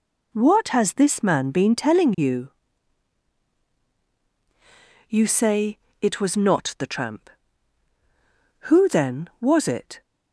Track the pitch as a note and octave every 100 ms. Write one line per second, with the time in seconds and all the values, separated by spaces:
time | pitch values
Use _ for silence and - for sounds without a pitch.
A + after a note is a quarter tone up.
0 | _ _ _ A3 B3+ G#4 - B3+ G3+ -
1 | C#4+ - G3+ D3 C3+ F3+ G3+ A#3 C#4 E4+
2 | D#4+ F3 C3+ B2+ B2+ _ _ _ _ _
3 | _ _ _ _ _ _ _ _ _ _
4 | _ _ _ _ _ _ _ _ _ _
5 | _ A3 A3 - A3 G#3 G#3+ G#3 _ _
6 | G#3 - G3 G#3 G3+ E3 - - C3+ -
7 | A#2+ A2 _ _ _ _ _ _ _ _
8 | _ _ _ _ _ _ - E4+ G4 A#3+
9 | C3+ B2 E3+ _ A#3+ D#4+ - A#2+ _ -
10 | _ _ _